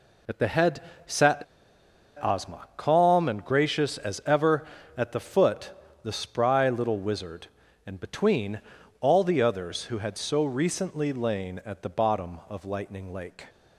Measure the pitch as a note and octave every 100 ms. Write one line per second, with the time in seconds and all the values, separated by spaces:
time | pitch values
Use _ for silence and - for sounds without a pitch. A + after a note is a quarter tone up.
0 | _ _ - - A#2 D#3+ E3+ D3+ - -
1 | - - D3 C#3+ - _ _ _ _ _
2 | _ - G#2+ G2 - E2 - - - D#3+
3 | F3 F3 D#3+ G#2 - C3+ D3 - C#3+ -
4 | G#2 G2 - D3 D#3+ D#3 D3+ - - -
5 | A#2+ A#2+ - G3 D3 - - - - _
6 | A2 - - - A#2+ C3+ C3 A#2+ A#2 G#2
7 | G2 G2+ F2+ E2 - _ _ _ - F#2
8 | - - G#3 E3 G2+ G#2+ - - - _
9 | C3 F3 F3+ E3 A#2 G2 F2 - - A2+
10 | G#2+ G2+ - D3 D3 B2 F3 - - D3+
11 | D3 C3 A#2 G2+ F#2 F2+ A2 G2 - E2+
12 | A2 G#2 F2 E2+ - G#2 G2 G2+ G2+ G2
13 | F#2+ F#2 F2+ - - _ _